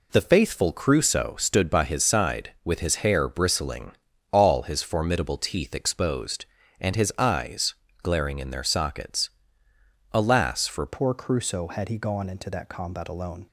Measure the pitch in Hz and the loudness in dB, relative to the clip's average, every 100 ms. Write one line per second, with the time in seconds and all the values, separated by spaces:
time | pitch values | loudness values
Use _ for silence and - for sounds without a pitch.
0 | _ 110 - 185 226 - 87 - - 147 | _ 0 6 6 6 2 -2 0 4 4
1 | - 73 57 - - 107 82 87 73 73 | 4 0 -2 -4 2 2 4 2 2 0
2 | - 110 85 57 - - - 85 85 - | 2 2 0 -2 -10 -8 -4 -2 -2 0
3 | 107 92 65 - 87 - 71 60 95 - | 2 2 0 0 2 2 -2 -8 -12 -18
4 | _ _ _ 104 98 67 - 73 - 85 | _ _ _ 6 6 4 0 -6 -2 -2
5 | 82 85 73 71 - 98 69 - - - | 0 0 -2 -4 -4 -4 -6 -4 -4 -2
6 | 87 65 55 - - _ _ _ 95 110 | -2 -2 -6 -10 -12 _ _ _ -2 0
7 | 101 - 123 78 60 - - - _ _ | 0 2 0 0 -4 -4 -4 -4 _ _
8 | - 85 71 69 67 64 71 87 76 - | 0 0 0 -4 -6 -4 -2 0 -2 -4
9 | - - - _ _ _ _ _ _ _ | -8 -4 -6 _ _ _ _ _ _ _
10 | _ 110 107 127 69 - - - 73 - | _ 0 4 4 2 -2 -4 -4 -6 -2
11 | 131 127 - 123 - 92 85 - 98 113 | -2 -2 -2 -2 0 -4 -4 -6 -4 -4
12 | 107 101 95 92 - 90 - - 90 87 | -2 -4 -4 -8 -8 -8 -10 -8 -8 -6
13 | 85 85 90 82 98 | -8 -6 -8 -8 -14